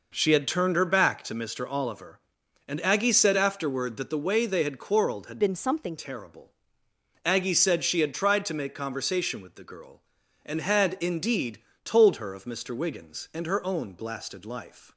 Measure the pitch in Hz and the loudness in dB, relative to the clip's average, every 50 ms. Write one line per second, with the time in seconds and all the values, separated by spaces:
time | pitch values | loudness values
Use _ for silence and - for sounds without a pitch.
0 | _ _ - - - 156 156 147 139 - - 175 185 185 175 170 185 170 190 190 | _ _ -4 0 4 6 4 4 4 0 0 2 2 2 4 2 2 4 4 4
1 | 180 143 - - - - 113 113 117 110 - - 123 - 139 143 135 120 107 - | 4 4 2 -2 -8 -8 -6 -6 -6 -6 -6 -6 -6 -4 -2 -2 -2 -4 -6 -8
2 | 92 87 98 _ _ _ _ _ _ _ _ _ _ - 143 160 165 185 202 214 | -12 -18 -18 _ _ _ _ _ _ _ _ _ _ -8 -6 -2 2 2 2 4
3 | 220 247 220 - - 202 196 190 196 196 196 - - 147 131 131 127 123 113 117 | 4 2 4 6 4 4 4 4 2 2 0 0 -2 -2 0 0 -2 -2 -4 -6
4 | 131 - 156 147 147 180 208 226 240 208 185 180 147 147 139 127 - - 202 220 | -6 -4 -4 -2 -2 0 0 0 0 2 0 0 0 0 -2 -8 -4 2 2 2
5 | 202 143 113 104 95 - 113 113 208 196 185 - - 262 294 311 - 180 165 - | 2 2 -2 -4 -8 -12 -2 0 0 0 0 -2 -2 -2 -2 -2 -4 -8 -10 -8
6 | - - 131 113 98 82 - 82 - _ _ _ _ _ _ _ _ _ _ _ | -10 -10 -10 -10 -12 -14 -18 -20 -20 _ _ _ _ _ _ _ _ _ _ _
7 | _ _ _ _ _ 165 185 196 175 190 170 - - 190 175 170 143 - - 170 | _ _ _ _ _ 0 0 2 2 2 2 2 4 4 2 2 0 -2 2 2
8 | 156 143 135 - 196 202 202 208 - - 156 151 139 135 139 - 139 139 127 135 | 0 0 0 0 2 2 2 2 0 -4 -4 -4 -6 -6 -6 -6 -8 -6 -6 -4
9 | 127 - 185 185 160 - - 110 92 90 _ - 92 - 92 82 78 67 71 _ | -4 -2 -2 -2 -2 -2 -6 -8 -10 -14 _ -18 -18 -16 -16 -16 -16 -18 -20 _
10 | _ _ _ _ _ _ _ _ _ 143 156 160 135 180 208 208 196 180 185 - | _ _ _ _ _ _ _ _ _ -6 -6 -4 0 2 4 4 4 2 2 -2
11 | 170 180 175 165 147 226 240 196 135 120 110 - _ _ _ _ _ - - 233 | -2 -2 -2 -2 0 0 0 0 0 -4 -6 -10 _ _ _ _ _ 2 6 8
12 | 220 202 160 - 113 98 95 98 - 123 120 - - - 123 120 160 170 123 98 | 8 8 6 2 -8 -8 -8 -8 -8 -8 -8 -8 -6 -8 -4 -4 -4 -4 -4 -8
13 | 85 78 78 - - - - 165 170 160 185 208 202 185 190 165 123 101 90 85 | -14 -14 -14 -14 -14 -10 -8 -8 -4 -2 -2 -2 -2 -2 -2 -2 -4 -6 -8 -8
14 | 110 113 113 101 - - - 95 87 110 123 120 87 82 - - - - _ | -6 -6 -6 -6 -8 -12 -12 -12 -10 -8 -8 -8 -10 -12 -18 -20 -20 -20 _